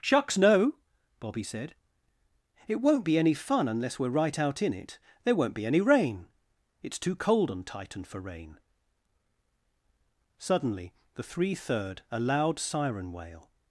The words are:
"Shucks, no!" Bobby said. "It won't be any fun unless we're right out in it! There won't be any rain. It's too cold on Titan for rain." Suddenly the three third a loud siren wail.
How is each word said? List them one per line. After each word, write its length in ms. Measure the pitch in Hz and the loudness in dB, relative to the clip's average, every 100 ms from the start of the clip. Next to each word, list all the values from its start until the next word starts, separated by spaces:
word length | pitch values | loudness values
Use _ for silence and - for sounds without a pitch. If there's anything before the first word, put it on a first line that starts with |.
"Shucks, 360 | - 277 277 196 | 4 2 4 4
no!" 400 | 202 196 247 - _ _ _ _ | 6 8 4 0 _ _ _ _
Bobby 240 | 110 113 | -8 -6
said. 320 | 101 110 139 - _ _ _ _ _ _ _ _ - | -8 -8 -10 -14 _ _ _ _ _ _ _ _ -6
"It 140 | 226 | 2
won't 240 | 277 285 | 4 4
be 140 | 165 160 | 4 4
any 160 | 160 | 4
fun 320 | 147 - 277 139 | 2 0 0 2
unless 320 | 113 120 - | 0 -2 -2
we're 100 | 127 | 0
right 300 | 139 156 151 | 2 0 0
out 220 | 147 139 | -2 0
in 120 | 202 | -2
it! 240 | 92 - - _ _ | -2 -10 -20 _ _
There 120 | - | 0
won't 180 | 220 117 | 2 2
be 120 | 110 | -2
any 140 | 107 156 | 0 2
rain. 480 | 202 285 151 95 87 _ _ _ _ _ | 6 4 4 -4 -12 _ _ _ _ _
It's 160 | - - | -12 -6
too 180 | 175 | -4
cold 360 | 185 - 226 170 | -2 2 2 2
on 120 | 95 | -2
Titan 400 | 92 101 92 101 | -8 -12 -10 -12
for 160 | 87 98 | -10 -10
rain." 380 | 95 82 80 76 _ _ _ _ _ _ _ _ _ _ _ _ _ _ _ _ _ _ | -10 -12 -14 -18 _ _ _ _ _ _ _ _ _ _ _ _ _ _ _ _ _ _
Suddenly 520 | - 180 135 98 90 _ _ | -2 0 0 -4 -10 _ _
the 100 | - | -12
three 300 | - - 190 | -10 -4 -2
third 480 | 185 - 117 95 92 _ | -4 -4 -4 -4 -10 _
a 100 | 117 | -4
loud 380 | 120 143 156 156 | 0 0 0 -2
siren 540 | - 156 143 104 90 | -6 -4 -4 -4 -8
wail. 400 | 87 85 82 _ _ _ | -10 -12 -16 _ _ _